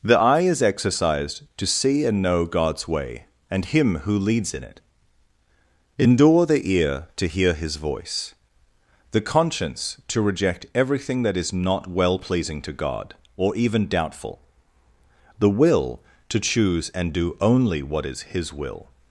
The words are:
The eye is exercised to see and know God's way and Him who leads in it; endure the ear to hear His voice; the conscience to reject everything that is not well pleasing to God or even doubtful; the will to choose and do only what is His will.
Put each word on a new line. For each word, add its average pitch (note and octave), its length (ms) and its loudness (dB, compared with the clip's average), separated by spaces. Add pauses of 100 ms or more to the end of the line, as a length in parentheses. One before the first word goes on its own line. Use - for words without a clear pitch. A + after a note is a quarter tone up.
The A2 140 6
eye C3 240 4
is F3 220 2
exercised E2 800 -2 (140)
to G2 100 -4
see C#3 380 0
and G#2 160 0
know F2+ 240 2
God's E2 420 -2
way C2+ 380 -6 (260)
and F#2+ 140 -2
Him B2+ 320 2
who G#2 200 -2
leads G#2 360 -2
in C2 100 -10
it; G1+ 180 -20 (1200)
endure D3 480 6
the D3+ 200 2
ear D#2+ 400 0 (100)
to F#2 100 -2
hear F2+ 260 2
His D#2 220 -6
voice; D2 580 -8 (760)
the A2 100 2
conscience D3 760 -2 (100)
to - 140 0
reject F#2+ 520 0
everything C3 480 -2
that G2+ 160 0
is F2 160 -4
not F#2 340 -2
well F2+ 300 2
pleasing D#2+ 460 -4
to D#2 100 -10
God C2 400 -6 (240)
or F#2+ 180 0
even A2 320 0
doubtful; - 540 -4 (960)
the G#2 120 4
will G2+ 520 2 (280)
to A2+ 100 -2
choose F#2 560 0
and F2 180 -4
do E2+ 280 -2
only G#2+ 420 2
what D2+ 220 -4
is C2 160 -8
His E2+ 300 -8
will. C2+ 400 -12 (200)